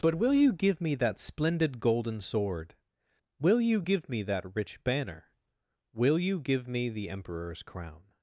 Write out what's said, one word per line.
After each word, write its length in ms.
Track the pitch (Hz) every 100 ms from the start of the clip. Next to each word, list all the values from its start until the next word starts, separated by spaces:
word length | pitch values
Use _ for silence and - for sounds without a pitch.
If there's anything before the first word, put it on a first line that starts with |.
"But 140 | 165
will 180 | 160 240
you 180 | 277 285
give 300 | 180 196 180
me 140 | 165
that 240 | 135 120 98
splendid 600 | - - 156 170 156 123
golden 420 | 117 117 113 110
sword? 540 | - 110 101 85 80 - _ _ _ _ _ _
Will 220 | 151 240
you 200 | 233 220
give 300 | 180 190 -
me 140 | 117
that 320 | 98 95 95
rich 280 | 101 104 -
banner? 520 | - 135 120 87 _ _ _ _ _ _ _
Will 240 | 110 127 160
you 220 | 180 190
give 280 | 135 131 123
me 220 | 123 123
the 200 | 107 95
Emperor's 540 | 98 95 85 85 82
crown?" 500 | - 90 82 78 92 _